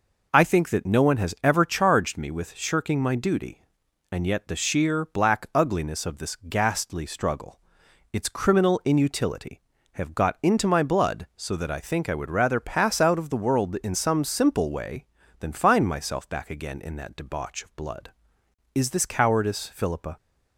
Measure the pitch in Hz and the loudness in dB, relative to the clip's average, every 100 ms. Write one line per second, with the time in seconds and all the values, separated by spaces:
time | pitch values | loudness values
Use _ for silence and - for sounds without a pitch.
0 | _ _ _ 139 165 185 165 101 92 113 | _ _ _ 4 6 4 2 -2 2 4
1 | 143 131 90 - 139 156 165 - 190 135 | 4 4 -2 0 2 2 0 2 4 4
2 | 85 - 73 80 85 - - 160 - 147 | 2 -8 -6 -6 -8 -10 -4 -4 0 0
3 | 131 127 185 180 62 - _ _ _ _ | 0 -2 -2 -2 -4 -14 _ _ _ _
4 | _ 90 87 104 - 82 - 147 156 156 | _ -4 -2 -2 -4 -6 -2 0 0 0
5 | 156 98 107 107 - 139 156 92 76 78 | -2 2 2 2 0 0 2 0 -2 -4
6 | 87 71 78 - 87 104 107 104 - 90 | -6 -8 -12 -12 -4 0 0 0 -6 -8
7 | 73 - 90 73 - - _ _ _ _ | -8 -4 -2 -2 -10 -20 _ _ _ _
8 | _ 107 - - - 196 185 180 139 147 | _ -6 -6 -2 2 4 4 2 2 2
9 | 143 - 98 - - - _ _ _ - | 2 0 -4 -4 -12 -18 _ _ _ -10
10 | 78 78 95 - 165 214 196 175 143 185 | -6 0 0 2 2 2 2 2 2 2
11 | 90 53 - - - 90 82 71 - 165 | 0 -2 -12 -14 -6 -4 -4 -6 -4 -4
12 | 156 78 71 90 123 123 - 165 214 - | -2 -6 -2 0 2 0 -2 0 0 2
13 | 160 170 151 127 107 131 95 - 104 92 | 2 2 -4 -4 0 0 0 -4 -4 -2
14 | 160 160 147 - 277 - - - 52 98 | 0 0 -2 2 2 2 -2 -4 -8 -10
15 | _ _ _ _ 80 76 190 240 107 73 | _ _ _ _ -8 2 4 4 2 -2
16 | - 67 - 73 - 76 76 67 - 76 | -4 -8 -6 -10 -8 -10 -10 -10 -10 -10
17 | 58 - 71 73 65 - - - 76 57 | -10 -14 -10 -8 -8 -12 -16 -10 -10 -10
18 | - _ _ _ _ _ _ 135 127 180 | -14 _ _ _ _ _ _ -2 -2 -2
19 | - - 117 110 104 101 - - 92 82 | -4 2 4 4 0 -4 -10 -4 -4 -4
20 | 80 80 _ _ _ | -8 -14 _ _ _